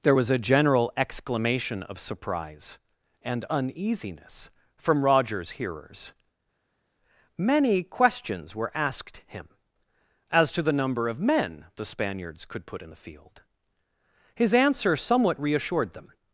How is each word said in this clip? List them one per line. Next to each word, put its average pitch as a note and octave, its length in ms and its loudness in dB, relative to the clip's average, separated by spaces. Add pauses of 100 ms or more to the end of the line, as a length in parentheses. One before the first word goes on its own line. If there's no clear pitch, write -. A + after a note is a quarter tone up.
There C#3 120 6
was B2+ 160 2
a C3 80 4
general B2+ 580 4
exclamation A#2+ 880 -2
of F#2+ 160 -12
surprise E2 760 -8 (440)
and A#2+ 280 -4
uneasiness D3 1000 -6 (240)
from D3 280 2
Roger's C3 480 2
hearers. D#2+ 640 -10 (1200)
Many A#3 460 4
questions F#2 720 0
were A2 180 -4
asked - 540 -6
him, D#2+ 220 -14 (840)
as D#3+ 220 4
to F3 100 -2
the D3+ 100 2
number C3 360 0
of A#2 100 -4
men C#3 560 0
the G#2+ 120 -8
Spaniards F#2 600 -6
could F#2 180 -12
put - 180 -12
in E2 100 -16
the - 60 -18
field. - 440 -20 (920)
His A3+ 180 2
answer B3 440 4
somewhat A3+ 440 2
reassured D3 540 0
them. - 180 -18 (200)